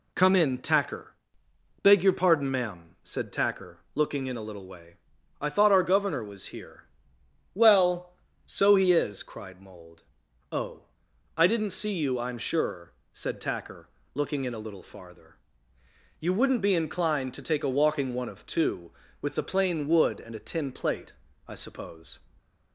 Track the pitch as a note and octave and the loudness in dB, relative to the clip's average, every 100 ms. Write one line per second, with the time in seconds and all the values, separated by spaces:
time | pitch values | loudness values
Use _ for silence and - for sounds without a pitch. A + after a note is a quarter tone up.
0 | _ - F#3 F#3+ D3 B2+ - D#3 C#3 G2 | _ 2 4 6 2 0 0 0 0 -8
1 | - _ _ _ _ _ _ _ G3 G3+ | -10 _ _ _ _ _ _ _ 4 6
2 | F#3 - F#3 D#3 C#3 C3 A2+ F2 E2 _ | 4 2 2 4 2 -2 -4 -8 -18 _
3 | - C3 G#2+ - B2 - F#2 E2+ _ D3 | -6 -6 -4 -2 -2 -4 -14 -18 _ -2
4 | D3 C#3+ C3 A#2+ G#2+ G2+ F#2 F2+ E2+ F#2 | -2 -2 -4 -6 -6 -8 -10 -14 -16 -20
5 | _ _ _ _ D3 G3+ G#3 G3 D#3+ G3 | _ _ _ _ -2 4 6 6 4 2
6 | G3 C#3+ G#2+ G2 - A#2 E2+ D#2 _ _ | 2 -4 -6 -10 -10 -10 -12 -18 _ _
7 | _ _ _ _ _ F#3+ A3+ G3+ F3+ F3 | _ _ _ _ _ 4 6 6 4 0
8 | - _ _ _ - - G3+ G3 F#3 F3 | -8 _ _ _ -4 2 6 6 6 4
9 | A2+ G2+ - A#2 F#2+ F#2 F#2+ F2+ E2 E2 | 2 -6 -10 -10 -12 -12 -16 -16 -16 -20
10 | _ _ _ _ _ D3+ G#2 D2+ _ _ | _ _ _ _ _ -4 -4 -8 _ _
11 | _ _ _ - F3 A3 G#3 - G#3 F#3+ | _ _ _ 0 2 2 0 0 0 0
12 | C#3 B2 B2 A#2+ - E3 B2 F2+ E2+ _ | -2 -2 -4 -4 -2 0 -2 -4 -14 _
13 | _ - C#3+ A2 D3 A#2 - F2+ - _ | _ -6 -4 -4 -4 -4 -8 -16 -18 _
14 | _ C#3+ C#3+ C#3+ C3 A#2 G#2+ G2 - G#2 | _ -4 -2 -2 -2 -4 -8 -10 -12 -14
15 | F2+ E2+ D#2+ _ _ _ _ _ _ _ | -14 -16 -20 _ _ _ _ _ _ _
16 | _ _ E3 F#3 B3+ B3 G3 F3 D#3 - | _ _ 0 2 2 4 2 2 0 0
17 | E3 D3 C3 C3 B2+ D3+ C#3+ C3 D3+ D3 | 0 0 -2 -6 -2 0 0 2 2 2
18 | C3 B2 A#2+ G2+ - E3 C#3+ F#2+ E2+ - | -2 -2 -4 -6 -4 2 2 0 -10 -20
19 | - _ C#3+ D3+ - F#3+ F#3 E3 C#3+ E3 | -20 _ -4 -4 -2 0 0 -2 2 4
20 | C3+ G#2 - A2+ - E3 C#3 - D#3+ G#2+ | 4 0 -10 -8 -4 -4 -4 -2 -2 -2
21 | F2 - - _ - G#2+ - - F#2+ E2 | -8 -20 -20 _ -8 -2 -2 -4 -12 -12
22 | E2+ - _ _ _ _ _ | -14 -14 _ _ _ _ _